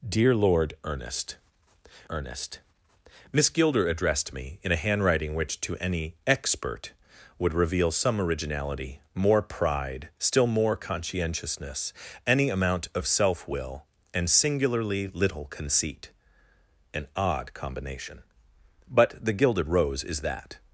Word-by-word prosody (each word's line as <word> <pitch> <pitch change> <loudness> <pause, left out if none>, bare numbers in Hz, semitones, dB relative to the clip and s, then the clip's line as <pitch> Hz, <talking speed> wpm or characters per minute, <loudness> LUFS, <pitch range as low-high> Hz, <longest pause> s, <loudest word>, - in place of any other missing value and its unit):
"Dear 110 +6 +5
Lord 90 -8 +3
Ernest 65 -6 -5 0.7
Ernest," 70 -6 -7 0.7
Miss 150 +1 +5
Gilder 160 -5 +3
addressed 85 -1 0
me, 65 +6 -11
in 95 - 0
a 85 - +1
handwriting 90 -7 +2
which 80 -1 -3
to 85 - -3
any 85 -2 -4
"expert" - - +1 0.5
would - - +1
reveal 85 +1 +2
some 110 +8 +1
originality, 70 -6 -4
more 105 +3 +4
pride, 70 -6 -3
still 130 -2 +4
more 110 -2 +1
conscientiousness, 85 -2 -4 0.3
any 140 +3 +5
amount 90 -6 0
of - - -3
self - - +3
will, 65 +1 -7 0.3
and 85 -1 0
singularly 120 - +4
little 95 -5 -1
conceit. 70 0 -1 0.8
An - - -5
odd 90 -10 -1
combination! 70 0 -9 0.7
But - - +4
the 110 -1 0
Gilded 100 - +2
Rose 70 -1 +1
is - - -5
that. - - -7
85 Hz, 120 wpm, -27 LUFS, 75-105 Hz, 0.8 s, Dear